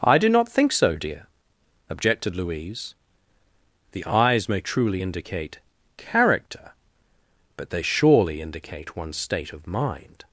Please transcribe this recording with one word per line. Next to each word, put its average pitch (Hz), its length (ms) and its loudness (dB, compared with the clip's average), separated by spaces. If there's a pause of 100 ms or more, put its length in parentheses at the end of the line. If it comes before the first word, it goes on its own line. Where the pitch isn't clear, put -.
"I 131 140 6
do 214 120 4
not 233 200 4
think 277 220 2
so, 87 240 2
dear," 78 320 -8 (600)
objected 104 460 -2
Louise. 87 600 -8 (960)
"The 90 140 -10
eyes 113 440 2
may 101 100 0
truly 98 440 0
indicate 87 580 -6 (380)
character, - 760 0 (840)
but 73 140 -10
they 87 120 -4
surely 101 580 4
indicate 78 540 -12
one's 80 220 -8
state - 360 -6
of 80 140 -16
mind. 98 680 -6